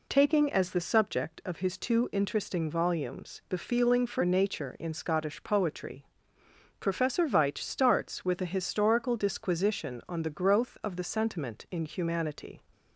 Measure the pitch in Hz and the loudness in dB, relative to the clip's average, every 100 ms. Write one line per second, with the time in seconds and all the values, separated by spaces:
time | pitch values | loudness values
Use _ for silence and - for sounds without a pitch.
0 | _ 277 285 302 294 - 180 175 - 226 | _ 4 6 4 4 2 0 -2 2 2
1 | 208 - 151 - - 170 185 - - 233 | 2 -2 -4 -8 -8 -2 -4 -4 0 0
2 | 247 196 196 214 - 175 160 165 175 170 | 2 0 0 -2 -2 -2 0 0 2 0
3 | 127 135 - - _ 180 - 240 240 247 | -2 -6 -12 -18 _ -6 0 2 4 4
4 | 247 - 180 185 190 - 135 - 165 156 | 2 0 2 4 2 -2 -8 -6 -6 -4
5 | - 160 156 - - 208 175 - - 139 | -2 0 -2 -8 -2 0 0 -4 -10 -12
6 | _ _ _ _ _ - _ _ 202 185 | _ _ _ _ _ -20 _ _ -2 2
7 | 254 - 320 190 143 - - - 262 170 | 0 2 2 4 2 -2 -10 2 4 2
8 | - - 185 180 180 185 - - 208 233 | 0 -6 -2 -2 -2 -2 -2 2 4 2
9 | 240 240 202 - - 165 202 214 139 123 | 0 0 0 -2 -2 2 0 0 -6 -8
10 | - 170 160 147 185 202 247 - 208 180 | -6 -4 -4 0 2 2 0 -4 -6 -4
11 | 175 220 220 - 135 107 - 170 160 - | -4 -2 -2 -2 -4 -6 -8 -4 -4 -2
12 | 170 170 160 147 - - _ _ _ | -2 0 -2 -6 -12 -14 _ _ _